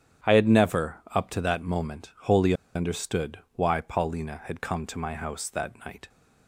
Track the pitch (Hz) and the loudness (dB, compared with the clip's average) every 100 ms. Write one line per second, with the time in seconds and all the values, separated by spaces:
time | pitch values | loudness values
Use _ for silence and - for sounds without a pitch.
0 | _ _ - 107 107 110 101 87 78 - | _ _ 4 6 8 6 6 2 -4 -8
1 | - 95 - 101 87 87 90 87 78 76 | -4 -4 -2 -4 -2 -2 -2 -4 -4 -10
2 | - - - 101 92 90 _ 87 85 85 | -18 -10 4 4 4 0 _ -4 -4 -4
3 | - 90 76 - _ - 87 82 - - | -4 -4 -4 -10 _ -2 0 0 -2 -2
4 | 80 82 78 73 - 82 - 90 76 87 | -2 -4 -8 -10 -10 -10 -6 -6 -6 -8
5 | 80 78 80 71 - 80 78 - - - | -8 -6 -8 -8 -8 -6 -8 -10 -16 -16
6 | - _ _ _ | -20 _ _ _